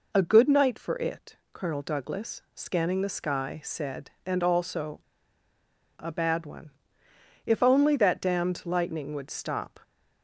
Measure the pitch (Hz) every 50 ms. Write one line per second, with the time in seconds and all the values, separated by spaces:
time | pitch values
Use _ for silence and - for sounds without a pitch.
0 | _ _ - 196 180 175 - 220 254 285 277 285 277 262 226 - - - 165 -
1 | - 160 - - _ - - _ _ _ _ - 190 170 156 143 143 - 156 143
2 | 135 - 151 190 226 - - - _ _ _ - - - - 170 165 175 185 190
3 | 190 202 - - - 160 143 135 135 143 156 160 - - - - 151 139 135 147
4 | 143 - _ _ _ 185 185 185 175 180 175 175 175 - - 170 151 156 147 -
5 | _ _ _ _ _ _ _ _ _ _ _ _ _ _ _ _ _ _ _ -
6 | - 165 160 - 165 165 165 165 156 151 143 139 - 156 _ _ _ _ _ _
7 | _ _ _ _ _ _ _ _ _ - 226 - - 254 262 285 285 302 294 240
8 | 214 185 156 - - 185 180 175 175 180 180 - - 175 180 175 175 180 165 160
9 | 139 147 151 143 135 - - - - - 143 120 - - _ - _ _ _ _
10 | _ _ _ _